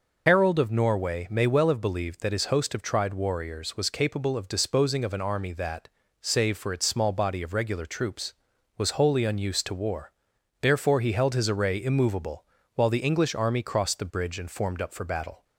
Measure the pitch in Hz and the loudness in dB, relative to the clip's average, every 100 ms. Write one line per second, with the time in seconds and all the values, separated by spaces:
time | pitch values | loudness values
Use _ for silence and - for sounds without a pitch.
0 | _ _ - 190 190 160 117 113 113 104 | _ _ 4 6 6 4 2 4 4 2
1 | 90 87 87 110 120 139 160 127 104 90 | 0 -2 -2 2 4 4 2 2 0 -2
2 | 85 82 107 101 - 139 - 110 - 113 | -4 -4 -2 -2 0 0 0 -6 0 0
3 | 101 95 98 87 82 80 80 - 101 - | 0 -2 -2 -2 -6 -8 -10 -6 -6 -2
4 | 147 147 135 131 98 101 - 135 139 135 | -2 0 -2 -2 -4 -4 0 2 2 0
5 | 113 98 98 101 92 87 85 82 - _ | -2 -4 -2 -4 -4 -4 -6 -6 -14 _
6 | _ _ - 123 110 104 101 90 - 120 | _ _ -2 2 2 0 -4 -2 -2 2
7 | 107 98 101 95 82 104 117 90 80 - | 0 2 -2 -2 -4 -4 -2 -6 -6 -4
8 | 117 - - _ _ _ _ - 98 - | -6 -4 -10 _ _ _ _ -2 -2 4
9 | 147 135 113 104 98 92 - 92 107 82 | 4 4 0 0 -2 -2 -4 -4 -4 -4
10 | - _ _ _ _ _ 131 143 - 143 | -10 _ _ _ _ _ 2 2 2 2
11 | 120 104 135 127 110 101 101 95 127 135 | 2 2 0 2 0 0 0 0 0 2
12 | 120 98 82 73 _ _ _ - 117 120 | 2 0 -6 -10 _ _ _ 0 2 2
13 | 131 160 156 - 113 123 - 110 95 - | 0 2 0 0 0 0 0 -2 0 -4
14 | 92 92 90 87 87 - 101 90 87 - | -4 -4 -4 -6 -10 -4 -4 -2 -6 -8
15 | 87 85 80 - _ | -4 -4 -6 -12 _